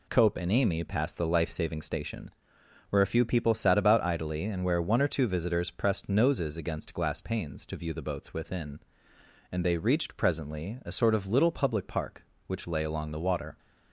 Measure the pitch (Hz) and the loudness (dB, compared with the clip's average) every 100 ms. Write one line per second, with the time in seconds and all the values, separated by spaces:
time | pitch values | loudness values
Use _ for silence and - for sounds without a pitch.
0 | _ - 110 - 87 113 120 82 85 87 | _ 4 4 2 0 2 2 0 -2 -2
1 | 80 - 82 85 85 - 82 78 - 78 | -2 -2 0 2 0 0 -2 -2 -4 -6
2 | 76 - 52 _ _ _ _ - _ 101 | -6 -10 -12 _ _ _ _ -20 _ 2
3 | 98 120 120 120 113 110 98 92 101 113 | 4 2 2 2 2 2 4 4 6 4
4 | 87 82 78 78 98 92 90 87 85 120 | 2 -2 -2 -2 -2 -2 0 0 2 2
5 | 139 - 120 90 85 85 87 - 101 98 | 2 0 0 0 0 0 -2 -2 -2 -2
6 | - 101 127 120 78 76 80 78 - - | 0 2 2 2 -2 -4 -4 -6 -6 -2
7 | 80 73 - 113 76 82 - 85 82 78 | -2 -2 -4 -4 -4 -8 -10 -6 -4 -4
8 | 71 73 - 82 78 92 73 71 _ _ | -4 -6 -6 -8 -4 -6 -6 -10 _ _
9 | _ _ - _ _ 92 87 85 98 156 | _ _ -20 _ _ 0 2 2 2 0
10 | - - 98 80 73 76 85 127 - - | -2 0 0 0 -4 -6 -6 -8 -6 2
11 | 113 110 95 117 165 - 131 110 - - | 2 2 2 2 2 0 -2 -2 -2 -4
12 | 71 - _ _ - 92 - 80 78 78 | -4 -12 _ _ -8 -6 -2 -2 -2 -2
13 | 78 78 90 87 76 - _ _ _ | -4 -2 0 -2 -4 -14 _ _ _